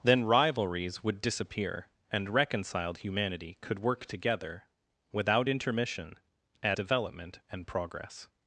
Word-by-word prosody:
Then 125 Hz, 0 st, +8 dB
rivalries 105 Hz, -, +3 dB
would 105 Hz, -3 st, -1 dB
disappear 120 Hz, 0 st, -3 dB, 0.2 s
and 100 Hz, -2 st, -1 dB
reconciled 95 Hz, -, +1 dB
humanity 95 Hz, -4 st, -3 dB
could 110 Hz, -3 st, -4 dB
work 125 Hz, +3 st, 0 dB
together, 90 Hz, -, -3 dB, 0.5 s
without 105 Hz, +5 st, +3 dB
intermission, 125 Hz, -3 st, -1 dB, 0.5 s
at 100 Hz, -2 st, +3 dB
development 95 Hz, -4 st, -1 dB
and 90 Hz, -2 st, -9 dB
progress. 85 Hz, -1 st, -7 dB
105 Hz, 115 wpm, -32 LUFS, 90-120 Hz, 0.5 s, Then